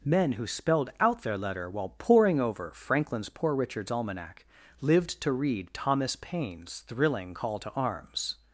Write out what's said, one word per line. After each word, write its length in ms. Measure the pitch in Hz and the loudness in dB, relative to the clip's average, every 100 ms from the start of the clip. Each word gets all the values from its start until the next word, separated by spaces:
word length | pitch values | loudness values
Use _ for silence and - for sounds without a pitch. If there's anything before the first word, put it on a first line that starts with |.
Men 300 | 139 180 165 | 2 2 2
who 140 | 107 110 | 0 -6
spelled 440 | - - 160 120 - | -4 0 0 0 0
out 220 | 226 240 | 0 0
their 160 | 120 101 | -4 -4
letter 320 | 101 92 90 | -4 -4 -6
while 260 | 101 95 - | -6 -8 -8
poring 420 | - 233 208 151 | 6 8 8 4
over 320 | 120 101 85 | 0 -2 -10
Franklin's 580 | - - 135 151 117 101 | -12 0 0 0 -4 -6
Poor 240 | - 160 | -2 0
Richard's 380 | 135 123 113 98 | 0 -2 -4 -4
Almanac 540 | 120 110 92 82 - _ - - - | -4 -4 -6 -10 -16 _ -20 -20 -4
lived 400 | 135 170 170 - | 4 4 4 -4
to 100 | 151 | -2
read 420 | 127 143 107 87 | 0 0 -2 -4
Thomas 420 | - 135 139 131 | -4 0 2 0
Paine's 640 | - - 175 120 85 85 - | -4 -6 -4 -4 -8 -14 -16
thrilling 540 | - 117 151 117 90 | -10 0 2 2 -6
call 260 | 87 117 104 | -6 -6 -6
to 100 | 107 | -6
arms. 640 | - 127 85 - - - - _ | -2 -2 -4 -10 -8 -8 -10 _